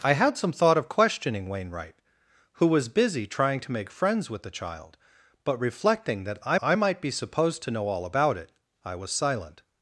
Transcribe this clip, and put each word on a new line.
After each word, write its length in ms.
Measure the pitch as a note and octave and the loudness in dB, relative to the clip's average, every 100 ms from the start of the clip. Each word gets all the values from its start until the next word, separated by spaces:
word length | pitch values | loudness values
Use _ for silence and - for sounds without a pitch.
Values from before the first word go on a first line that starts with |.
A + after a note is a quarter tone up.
I 100 | C3+ | 2
had 240 | C#3+ C4+ - | 4 2 2
some 140 | F#3+ | -4
thought 260 | D3 E3 D#3+ | 4 4 4
of 120 | - | 2
questioning 580 | - A3 - - G#2+ F#2+ | 2 2 2 -4 -4 -4
Wainwright, 480 | G2 F2+ E2+ D#2+ _ _ _ _ _ _ | -6 -6 -8 -10 _ _ _ _ _ _
who 120 | - | 2
was 240 | E3 D#3+ A#2+ | 4 4 2
busy 380 | G#3 A#3+ D3+ G#2 | 2 2 0 -6
trying 320 | - C#3 C3+ | 0 0 0
to 100 | - | -4
make 200 | A#2 G2 | -6 -6
friends 380 | - F#3+ A3+ C#3+ | -2 0 0 -4
with 120 | G#2+ | -8
the 80 | - | -8
child, 480 | - F2+ E2 D#2+ _ _ _ _ _ | -8 -8 -10 -14 _ _ _ _ _
but 160 | - B2 | -4 0
reflecting 640 | B2 - G#3+ A3 - G#2 | -2 2 2 2 -2 -4
that 160 | F#2+ G#2 | -6 -8
I 140 | - - | -2 0
I 140 | B2+ | 2
might 280 | F#3 G3+ F3+ | 2 2 0
be 100 | C#3+ | -4
supposed 500 | - A#2 - E3 D#3+ | -6 -4 0 0 0
to 80 | - | -6
know 160 | A2+ G#2 | -4 -2
all 160 | F#2 | -2
about 320 | F2+ C3+ D3 F#2+ | -2 0 0 0
it 160 | E2 _ _ _ | -8 _ _ _
I 120 | F#2 F2+ | -10 -10
was 160 | F#2+ | -6
silent. 500 | - C#3+ B2 D#2+ E2 _ _ | -2 -2 -2 -6 -18 _ _